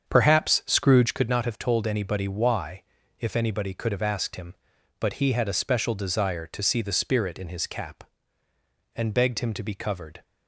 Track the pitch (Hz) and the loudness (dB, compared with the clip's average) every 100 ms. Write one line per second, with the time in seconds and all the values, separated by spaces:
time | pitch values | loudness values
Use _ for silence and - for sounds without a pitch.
0 | _ 127 117 156 - - - - 135 131 | _ 4 6 4 2 -2 0 2 6 6
1 | 120 - 117 123 120 110 - 117 107 107 | 6 0 -2 0 -2 -4 0 0 0 -2
2 | 101 104 98 98 120 107 76 90 _ _ | -2 -2 -2 0 0 0 -4 -10 _ _
3 | _ _ 117 120 113 104 98 95 113 98 | _ _ -4 0 0 -2 -4 -4 -4 -2
4 | 104 101 - - 87 - _ _ _ _ | -2 -2 -4 -8 -12 -14 _ _ _ _
5 | 107 - 139 120 101 95 - 120 - 101 | -4 0 0 2 0 -2 0 0 0 -2
6 | 98 107 98 87 82 - - 120 101 92 | -2 0 0 -2 -8 -4 -2 -2 -2 -4
7 | - 127 95 82 87 85 - - 78 - | 0 0 0 -4 -8 -6 -6 -6 -8 -12
8 | - _ _ _ _ _ _ _ _ - | -20 _ _ _ _ _ _ _ _ -4
9 | 113 107 127 120 117 107 104 98 107 92 | 0 2 2 0 -4 -4 -6 -4 -4 -4
10 | 78 - _ _ | -8 -16 _ _